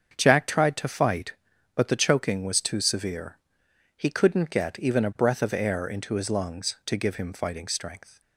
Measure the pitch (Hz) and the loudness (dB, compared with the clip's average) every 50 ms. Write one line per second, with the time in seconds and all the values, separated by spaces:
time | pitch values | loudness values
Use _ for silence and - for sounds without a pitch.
0 | _ _ _ - - 139 131 147 - - - 156 156 151 147 - - 135 - - | _ _ _ 4 6 8 8 8 4 0 2 2 2 2 2 -2 -8 -8 0 2
1 | 151 120 92 85 92 - - _ _ _ _ _ _ _ _ - 123 - 127 - | 2 2 2 -2 -6 -10 -14 _ _ _ _ _ _ _ _ -2 0 0 2 2
2 | - - 147 131 - - 101 95 92 95 92 - - - - 104 - - - 98 | 4 4 4 2 2 -2 -2 -2 -4 0 -2 -2 -2 0 -4 -2 -2 -2 -2 -2
3 | 101 95 90 82 82 85 - _ _ _ _ _ _ _ _ _ _ _ _ _ | -4 -6 -6 -6 -10 -12 -14 _ _ _ _ _ _ _ _ _ _ _ _ _
4 | - 147 - - - 190 - 190 170 - - 107 87 82 - - - 131 120 127 | -4 -4 2 4 4 4 4 2 -2 0 -2 -2 -2 -2 -6 -2 -2 2 2 2
5 | 110 104 101 - 123 120 127 - 127 104 - 92 107 104 95 87 90 95 104 101 | 2 0 0 2 2 2 2 2 -2 -2 0 -2 0 0 0 -2 -4 -6 -6 -8
6 | - - 113 101 95 98 107 101 92 87 82 90 - - - _ _ - - 98 | -6 -4 -4 -4 -2 0 -2 -2 -2 -4 -8 -8 -8 -8 -10 _ _ -6 -4 -2
7 | - 104 92 - 92 87 92 - - 90 87 82 82 87 - - - 85 80 - | -2 -4 -4 -4 -8 -8 -6 -6 -6 -6 -6 -8 -8 -8 -8 -8 -8 -10 -14 -14
8 | - - - _ _ _ _ | -20 -20 -20 _ _ _ _